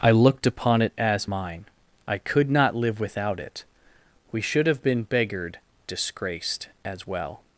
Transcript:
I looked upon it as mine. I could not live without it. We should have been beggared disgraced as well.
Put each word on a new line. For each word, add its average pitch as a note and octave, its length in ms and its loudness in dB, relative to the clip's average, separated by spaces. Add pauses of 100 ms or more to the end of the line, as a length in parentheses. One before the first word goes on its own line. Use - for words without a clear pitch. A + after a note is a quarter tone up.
I A#2 80 8
looked B2 360 6
upon A#2 340 2
it A2 160 0
as G#2+ 320 0
mine. F#2 380 -8 (420)
I G#2 120 -4
could C#3+ 300 0
not C#3 260 2
live A2+ 260 -2
without G2+ 400 -4
it. - 240 -14 (640)
We A2+ 100 -4
should D3+ 260 0
have D3 140 0
been B2 220 2
beggared G2+ 540 -2 (320)
disgraced - 800 -8 (160)
as G2 200 -10
well. E2+ 360 -8 (160)